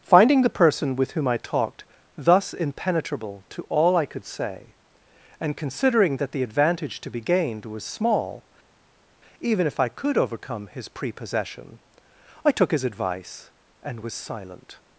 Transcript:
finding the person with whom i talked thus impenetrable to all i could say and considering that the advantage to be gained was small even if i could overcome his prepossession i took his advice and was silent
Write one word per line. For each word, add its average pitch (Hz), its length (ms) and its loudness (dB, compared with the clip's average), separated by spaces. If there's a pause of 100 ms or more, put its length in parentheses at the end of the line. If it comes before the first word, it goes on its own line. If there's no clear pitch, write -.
finding 247 380 8
the 247 80 4
person 143 460 2
with 131 160 0
whom 147 160 -2
i 120 100 0
talked 113 460 -4 (340)
thus 170 360 4
impenetrable 139 960 -4
to - 200 -10
all 165 260 4
i 160 100 2
could 123 200 -12
say 107 480 -8 (640)
and 151 180 -4
considering 185 600 2
that 135 140 -4
the 131 120 -2
advantage 143 580 0
to - 80 -10
be 117 120 -6
gained 127 440 0
was 110 180 -8
small 117 600 -4 (960)
even 196 260 0
if 139 140 -2
i 123 80 2
could 277 300 -2
overcome 113 540 -4
his 123 160 -12
prepossession 117 920 -6 (640)
i 294 80 4
took - 200 2
his 131 120 0
advice 95 640 -6 (320)
and 117 220 -8
was 113 120 -8
silent 95 680 -12 (180)